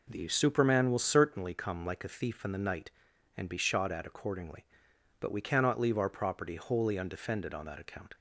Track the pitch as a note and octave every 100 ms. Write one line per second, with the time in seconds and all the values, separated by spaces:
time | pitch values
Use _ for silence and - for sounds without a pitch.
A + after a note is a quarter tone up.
0 | - A2 E2 - D3 D3 C3+ C3 B2+ A#2+
1 | - D3 D3 - F2+ E2+ - F2 F2 F2+
2 | G2 - B2 - G2+ F#2+ G2 F2+ - _
3 | _ _ _ - F#2 F2+ - G2+ F#2+ D#2+
4 | D#2+ - G#2+ F#2 E2 - _ _ _ _
5 | _ _ - G#2 - C#3 B2+ A2+ A#2+ G#2+
6 | G2 - G2 F2+ G2+ E2 - A#2+ A2+ G2
7 | F#2 - - G#2+ E2+ D2+ D2+ D2 - -
8 | - -